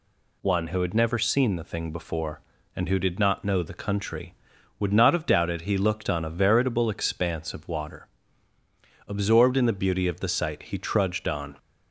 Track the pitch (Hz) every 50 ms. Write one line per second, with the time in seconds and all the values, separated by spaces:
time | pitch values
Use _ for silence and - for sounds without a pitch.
0 | _ _ _ _ _ _ _ _ - 98 90 87 82 76 85 92 90 87 95 113
1 | 117 110 120 110 - - - 143 135 110 95 87 80 - - 85 82 82 78 82
2 | - - 87 80 80 78 76 - _ _ _ _ _ _ _ 92 90 80 95 95
3 | 92 92 87 98 104 101 95 - - 101 98 92 85 80 - - - - 101 101
4 | - - 82 78 - 85 - _ _ _ _ _ _ _ _ _ 104 98 101 107
5 | 117 131 156 170 151 - 107 87 85 85 85 80 82 95 98 95 98 107 107 -
6 | - - 90 82 82 80 82 87 98 98 110 120 127 127 117 131 117 113 104 -
7 | - - - _ 90 87 85 78 78 - - 80 - - 82 78 76 76 87 -
8 | - _ _ _ _ _ _ _ _ _ _ _ _ _ _ _ _ _ _ _
9 | - - 101 101 98 101 113 117 123 131 127 135 123 120 104 95 95 95 90 92
10 | 90 90 82 - - 87 - - 85 78 76 - - - - 92 - - - 107
11 | 98 90 87 - - 87 78 71 71 71 - - _ _ _ _ _ _